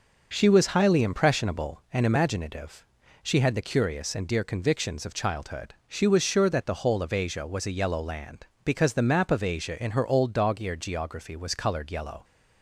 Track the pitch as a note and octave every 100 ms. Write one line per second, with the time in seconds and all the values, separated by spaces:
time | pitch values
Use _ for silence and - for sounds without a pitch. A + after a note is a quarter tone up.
0 | _ _ _ - G#3 G3 - - G3 E3
1 | G#2+ F2+ D#3 - G#2 D#2 D2+ - _ B2+
2 | A#2 A#2+ D#3+ G2 D#2+ D2 D2 - _ _
3 | _ _ - D#3 C3 G#2+ - C#3 G2 C#2+
4 | - - F2+ A2+ G2+ G2+ G#2 D#3 - D#2
5 | - - G#2 D#2 - C2+ - - _ -
6 | G3+ G3 - G3 F#3+ D3+ - F#2+ B2+ G#2+
7 | E2+ G2+ F2+ - D2 F#2+ G2+ F#2 F#2+ E2
8 | D#2+ D#2 D2 - - _ - C#3 D3+ C3
9 | A#2+ D#3+ F#3 A#2+ G2 E2 - E2 A#2 A2+
10 | - C3 B2+ A2 G#2+ G#2 G#2 E2 G2 E2+
11 | D#2+ E2 - E2 F2 - A2+ E2 D2+ E2+
12 | D2 - - _ _ _